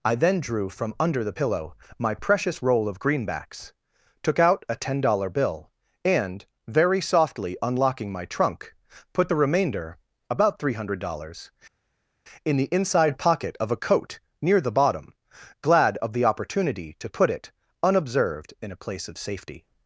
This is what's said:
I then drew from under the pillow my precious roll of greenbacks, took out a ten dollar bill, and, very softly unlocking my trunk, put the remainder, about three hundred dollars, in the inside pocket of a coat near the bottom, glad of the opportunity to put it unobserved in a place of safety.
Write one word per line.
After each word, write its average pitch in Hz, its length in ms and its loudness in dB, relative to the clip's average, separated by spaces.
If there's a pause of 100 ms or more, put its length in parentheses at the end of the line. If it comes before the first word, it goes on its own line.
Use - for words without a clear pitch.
I 113 120 0
then 175 240 2
drew 110 320 -4
from 113 280 -6
under 151 240 -2
the 104 160 -6
pillow 92 380 -4 (240)
my 110 160 -2
precious 190 480 0
roll 120 240 2
of 95 140 -6
greenbacks, 117 720 -4 (500)
took 151 160 0
out 170 300 4
a 117 80 -2
ten 139 240 -4
dollar 101 280 0
bill, 90 440 -4 (320)
and, 104 420 0 (220)
very 180 320 4
softly 127 600 0
unlocking 123 520 0
my 90 120 -6
trunk, - 520 -4 (360)
put 180 180 0
the 170 80 0
remainder, 139 600 0 (320)
about 196 300 2
three 139 160 -2
hundred 101 260 -6
dollars, 80 500 -10 (920)
in 147 120 2
the 135 120 2
inside 170 500 2
pocket 160 400 0
of 113 140 -2
a 113 100 -4
coat - 380 0 (200)
near 185 200 2
the 127 100 -2
bottom, 107 460 0 (440)
glad 143 380 4
of 113 140 -4
the 120 120 0
opportunity 107 760 -2
to 113 100 -10
put - 220 2
it - 200 -8 (320)
unobserved 127 800 0
in 104 100 -10
a - 120 -14
place 98 260 -8
of 85 80 -14
safety. 87 480 -10 (220)